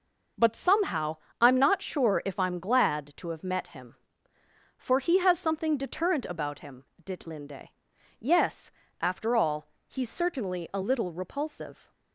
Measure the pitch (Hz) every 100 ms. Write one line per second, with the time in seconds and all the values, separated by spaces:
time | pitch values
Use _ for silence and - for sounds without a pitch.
0 | _ _ _ - 226 - - 427 349 175
1 | 156 160 _ _ 240 254 277 392 - 302
2 | 240 190 190 190 185 180 180 254 190 151
3 | 143 - 170 160 185 185 - 143 123 -
4 | _ _ _ _ _ _ _ _ - 262
5 | - 370 359 349 330 320 320 285 269 -
6 | 339 311 190 165 147 147 147 131 _ _
7 | - 180 165 156 143 139 - _ _ _
8 | _ _ 240 349 175 - - _ _ _
9 | 175 185 226 240 160 151 - _ _ -
10 | 247 - 339 277 190 180 170 196 196 262
11 | 180 160 180 285 311 - 147 135 - _
12 | _